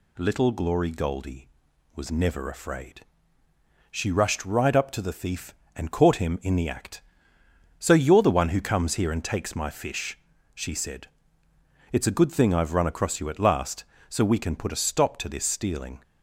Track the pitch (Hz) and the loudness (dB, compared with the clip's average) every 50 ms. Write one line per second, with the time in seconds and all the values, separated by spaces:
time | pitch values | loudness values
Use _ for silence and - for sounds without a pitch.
0 | _ _ _ - 90 104 104 - 127 127 113 - 87 85 87 87 87 85 78 78 | _ _ _ -2 -2 -2 2 2 2 2 2 0 0 0 2 0 0 -2 -2 -2
1 | 80 71 69 67 67 69 64 64 - _ _ _ _ _ _ _ _ _ _ 76 | -2 -2 -2 -4 -8 -12 -14 -14 -18 _ _ _ _ _ _ _ _ _ _ -12
2 | 71 73 80 80 90 85 65 69 67 69 67 - - 76 67 65 65 - _ - | -8 -4 -2 0 0 0 0 -2 -8 -8 -10 -10 -10 -10 -10 -10 -10 -14 _ -20
3 | - _ _ _ _ _ _ _ _ _ _ _ _ _ _ _ _ _ - - | -20 _ _ _ _ _ _ _ _ _ _ _ _ _ _ _ _ _ -8 -4
4 | - 104 87 95 104 101 - - - 92 104 117 127 139 139 139 135 - - 120 | -2 0 4 4 2 2 2 -6 -4 -2 0 2 2 4 4 4 2 2 -6 -6
5 | 95 92 82 - - 90 90 - - - - _ _ _ _ - 82 82 - - | -6 -6 -6 -6 -6 -6 -6 -6 -8 -16 -20 _ _ _ _ -8 -8 -8 4 6
6 | 147 170 156 - 92 82 85 - - 95 92 90 82 80 - - - - - - | 6 6 6 4 0 -2 -2 -2 0 0 0 0 0 -2 -6 -10 -14 -18 -20 -20
7 | _ _ _ _ _ _ _ _ _ _ _ _ _ _ _ _ - - 170 165 | _ _ _ _ _ _ _ _ _ _ _ _ _ _ _ _ 4 6 6 6
8 | 135 135 185 214 208 135 90 87 85 80 87 98 - - 107 92 85 82 - - | 8 6 6 8 6 6 4 4 4 4 0 -2 -2 0 0 0 0 0 0 -2
9 | 92 80 78 82 - - - 92 82 - - 90 78 76 - - - 73 - - | -2 -2 -2 -4 -4 -4 -6 -6 -6 -8 -8 -8 -8 -8 -8 -10 -12 -10 -8 -8
10 | - - - _ _ _ _ _ _ _ _ - - 90 78 - - - 67 64 | -8 -8 -12 _ _ _ _ _ _ _ _ -10 -8 -8 -6 -6 -6 -8 -10 -12
11 | - _ _ _ _ _ _ _ _ _ _ _ _ _ _ _ - _ 113 120 | -16 _ _ _ _ _ _ _ _ _ _ _ _ _ _ _ -10 _ -2 0
12 | - - 95 - 170 139 - - 127 104 90 85 82 76 82 90 87 82 - - | 0 2 4 4 2 2 4 2 4 4 4 2 2 2 2 2 2 2 0 -2
13 | - 87 - - - 76 73 - 101 104 82 67 67 - - - - _ _ _ | -4 -2 -2 -6 -6 -6 -4 2 2 2 2 2 -4 -8 -10 -12 -14 _ _ _
14 | - _ - - 113 98 117 110 - 90 80 - - 104 - - - - - - | -20 _ 0 0 2 2 2 0 0 -4 -4 -4 -6 -6 -6 -4 -4 -2 2 2
15 | 147 - - - - - 73 67 - - - - - 98 82 69 64 64 64 - | 2 2 0 -8 -10 -8 -6 -6 -4 -4 -4 -2 -4 -4 -4 -4 -8 -12 -14 -16
16 | _ _ _ _ | _ _ _ _